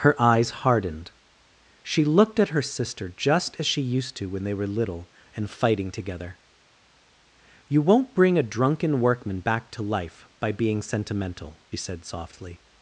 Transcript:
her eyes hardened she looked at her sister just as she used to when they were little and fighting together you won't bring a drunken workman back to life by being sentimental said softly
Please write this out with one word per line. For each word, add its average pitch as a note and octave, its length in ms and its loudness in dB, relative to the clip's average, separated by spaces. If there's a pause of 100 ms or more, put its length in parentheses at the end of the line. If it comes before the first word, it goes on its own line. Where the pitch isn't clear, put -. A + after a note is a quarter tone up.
her D3 180 6
eyes A#2 300 6
hardened F#2+ 640 0 (720)
she - 200 0
looked G3 360 4
at G#3 100 2
her D#3 140 0
sister - 520 -6
just - 440 0
as D#3 80 -2
she - 160 -2
used B2+ 340 -4
to F#2+ 140 -6
when F#2+ 120 -4
they G2+ 120 -2
were G2+ 100 -2
little G2 460 -4 (240)
and A2 120 -4
fighting G2 440 0
together F2+ 480 -10 (1300)
you D3 160 4
won't A3+ 320 4
bring F#3 200 6
a D#3 80 4
drunken C3+ 560 0
workman A#2 420 0
back A2+ 300 -2
to A2+ 120 -8
life G2+ 440 -6 (120)
by A2 140 -2
being G#2+ 280 0
sentimental G2 800 -6 (140)
said F2 300 -10
softly F2 580 -14 (180)